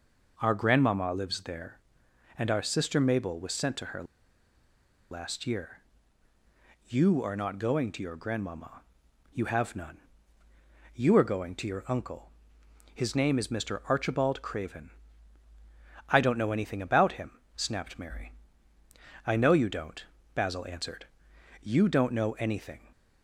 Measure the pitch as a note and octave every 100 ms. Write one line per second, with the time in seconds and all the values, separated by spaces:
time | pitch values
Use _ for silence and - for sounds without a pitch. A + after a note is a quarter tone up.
0 | _ _ _ - A2+ G#2 A2+ C3 B2+ G2
1 | F#2 F#2 F#2+ - - E2+ F2 - _ _
2 | _ _ _ - A2 G#2+ - D#3 - D3+
3 | C3 B2+ F#2+ E2 F#2 - C#3+ C3 F#2 F#2+
4 | F2 _ _ _ _ _ _ _ _ _
5 | _ E2+ E2+ - B2 G#2+ E2 - _ _
6 | _ _ _ _ _ _ _ _ _ A#2+
7 | F#3 D#3 A2 G2+ G2+ G2 A2+ D3+ A#2 -
8 | F#2 E2 G#2+ A2+ F#2+ D#2+ E2 - _ _
9 | _ _ _ - A2 A#2 A#2 F#2+ D#2+ E2
10 | _ - _ _ - - _ - - -
11 | C3 G#3+ A2+ F#2+ F2 F#2 G#2+ F#2+ - B2+
12 | - E2+ - - - - - - - -
13 | A#2+ C#3 C#3 C3+ G#2+ A2+ - G2+ - C3+
14 | - C3+ C3+ C3+ - G#2+ F#2 E2 D#2 -
15 | - - - - - - - - - -
16 | - C#3 B2+ A#2 G#2+ G#2+ G#2 G2+ F2+ B2+
17 | F#3 - D#2+ - _ - - G#2+ - -
18 | E2+ - - - - _ _ _ _ -
19 | - - - A2+ B2+ F3 G#2+ F2 D#2+ -
20 | - - _ - G2 F2+ F2+ F2 - -
21 | - _ - - - - G#2 B2+ G#3 D3
22 | B2+ A#2+ G#2+ - A2+ G#2 - D2+ - _
23 | _ _